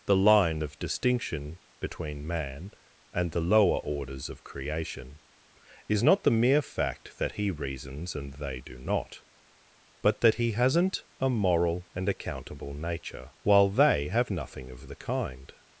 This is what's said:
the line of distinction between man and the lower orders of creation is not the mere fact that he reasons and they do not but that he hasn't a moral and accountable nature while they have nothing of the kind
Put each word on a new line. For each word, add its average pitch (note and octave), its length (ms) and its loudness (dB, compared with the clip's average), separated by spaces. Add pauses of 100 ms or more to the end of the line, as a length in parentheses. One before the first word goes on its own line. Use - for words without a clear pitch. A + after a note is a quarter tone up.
the G2+ 100 4
line F#2+ 460 6
of D2+ 180 -4
distinction E2+ 800 -2 (200)
between D2+ 460 -6
man D#2+ 460 -4 (420)
and F2+ 180 0
the E2+ 100 0
lower F2+ 380 4
orders C2+ 500 -6
of C2+ 140 -10
creation C#2+ 760 -6 (680)
is G#2 140 2
not E3 200 4
the C#3 80 4
mere B2 300 4
fact - 560 -6
that D2 160 -2
he G#2 180 -2
reasons C#2 640 -6
and C#2 200 -6
they C#2 260 -6
do B1 160 -14
not D#2 400 -4 (840)
but G#2 200 2
that A2+ 140 4
he A#2 160 -2
hasn't C3 520 0 (160)
a C3+ 100 0
moral F2 640 2
and F#2 140 -2
accountable C#2+ 680 -6
nature D2+ 580 -6 (100)
while G2+ 280 6
they G2 380 2
have A2 240 0
nothing C#2 400 -6
of C2 160 -12
the C#2 80 -8
kind C#2+ 560 -6 (300)